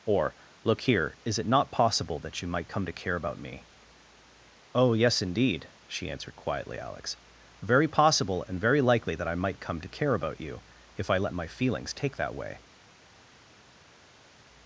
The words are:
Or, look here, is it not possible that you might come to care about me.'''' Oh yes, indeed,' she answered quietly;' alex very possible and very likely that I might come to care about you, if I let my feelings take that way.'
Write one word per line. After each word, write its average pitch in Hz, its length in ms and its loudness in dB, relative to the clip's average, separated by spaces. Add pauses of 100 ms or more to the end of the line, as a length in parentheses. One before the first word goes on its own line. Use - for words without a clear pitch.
Or, 87 300 2 (280)
look 110 180 2
here, 90 440 2
is 110 140 -2
it 82 60 -4
not 127 260 2
possible 107 480 2
that - 220 -10
you 92 60 -6
might 87 220 -4
come 101 180 -4
to 85 80 -6
care 90 220 -4
about 78 240 -6
me.'''' - 280 -14 (1080)
Oh 123 180 6
yes, 113 280 4
indeed,' 95 480 0 (180)
she - 220 -10
answered - 260 -12
quietly;' - 440 -6
alex - 380 -12 (440)
very 127 260 4
possible 143 580 4
and 92 160 -4
very 131 200 4
likely 120 340 4
that 80 120 -4
I 85 80 -2
might 90 240 -2
come 85 220 -6
to 90 80 -10
care 143 260 0
about 80 240 -4
you, 71 220 -10 (360)
if 98 140 -4
I 95 60 4
let 92 160 0
my 85 140 -6
feelings 87 460 -2
take - 240 -6
that 64 180 -4
way.' 52 240 -10 (2000)